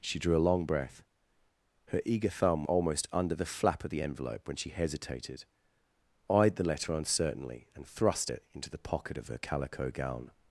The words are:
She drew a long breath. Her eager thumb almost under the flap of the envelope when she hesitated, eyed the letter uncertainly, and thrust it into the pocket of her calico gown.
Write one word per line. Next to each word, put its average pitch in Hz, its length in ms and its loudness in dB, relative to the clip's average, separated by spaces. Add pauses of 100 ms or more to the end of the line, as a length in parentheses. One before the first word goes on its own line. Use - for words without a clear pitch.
She - 160 -6
drew 85 180 4
a 80 120 6
long 90 180 2
breath. 73 380 -4 (840)
Her - 160 0
eager 110 240 0
thumb 85 360 2
almost 80 500 2
under 87 220 2
the 82 100 -2
flap - 400 0
of 69 60 -6
the 76 100 -4
envelope 69 460 -6
when 69 100 -6
she - 140 -8
hesitated, 69 760 -6 (840)
eyed 104 260 8
the 90 120 0
letter 80 260 0
uncertainly, 71 800 -2
and 71 120 -14
thrust - 440 0
it - 240 -8
into 71 180 -12
the - 80 -8
pocket - 400 -4
of 62 100 -10
her 58 100 -8
calico 67 520 -4
gown. 62 420 -6 (180)